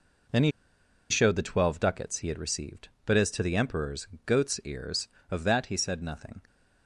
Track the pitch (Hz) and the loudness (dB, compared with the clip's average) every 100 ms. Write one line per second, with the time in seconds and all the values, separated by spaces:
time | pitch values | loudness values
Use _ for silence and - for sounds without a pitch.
0 | _ _ _ 120 151 - _ _ _ _ | _ _ _ 2 2 0 _ _ _ _
1 | _ - 110 92 85 95 87 78 98 - | _ 4 4 4 0 2 2 4 -2 -2
2 | - - 85 80 78 - 73 - - _ | -8 -6 -6 -6 -6 -6 -8 -14 -20 _
3 | - 107 101 - 90 90 123 80 73 71 | 2 2 2 0 0 0 0 -2 -4 -6
4 | - 92 - 123 139 - - 65 - - | -12 -16 0 2 2 -6 -6 -8 -6 -6
5 | - _ _ 90 87 120 - 92 - 87 | -8 _ _ -2 2 0 0 -4 -4 -4
6 | 82 76 - - _ _ _ _ | -6 -10 -12 -18 _ _ _ _